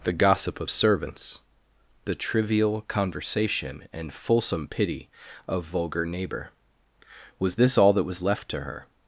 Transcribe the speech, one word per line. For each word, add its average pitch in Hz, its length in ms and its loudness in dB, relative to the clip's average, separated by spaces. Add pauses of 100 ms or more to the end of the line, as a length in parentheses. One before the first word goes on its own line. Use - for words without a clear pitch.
The 92 100 -2
gossip 95 460 2
of 82 120 -4
servants, - 720 0 (640)
the 92 100 -4
trivial 107 680 0
conversation 87 1080 -2
and 80 200 -8
fulsome 101 560 0
pity 85 400 -4 (400)
of 92 160 -4
vulgar 85 400 -2
neighbor, 87 480 -6 (840)
was 92 180 0
this 127 220 4
all 101 160 8
that 98 100 2
was 87 180 -4
left 98 280 0
to 71 120 -4
her? - 260 -10 (200)